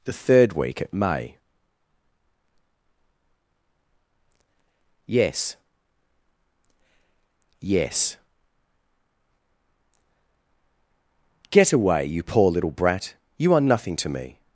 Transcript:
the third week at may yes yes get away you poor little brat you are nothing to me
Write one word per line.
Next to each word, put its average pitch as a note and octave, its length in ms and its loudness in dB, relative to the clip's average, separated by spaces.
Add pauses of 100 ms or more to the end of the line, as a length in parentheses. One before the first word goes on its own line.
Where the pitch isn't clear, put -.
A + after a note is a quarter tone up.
the - 80 -8
third B2+ 400 4
week C2 280 -4
at - 120 -8
may E2 420 -4 (3750)
yes G#2 500 -2 (2000)
yes F2+ 580 -2 (3250)
get G3 240 4
away F#2 320 2
you E2 180 -6
poor G2+ 260 2
little E2+ 220 -2
brat F2+ 440 -4 (220)
you F3 160 2
are D3+ 80 2
nothing A#2 360 0
to - 120 -6
me C2 320 -10 (140)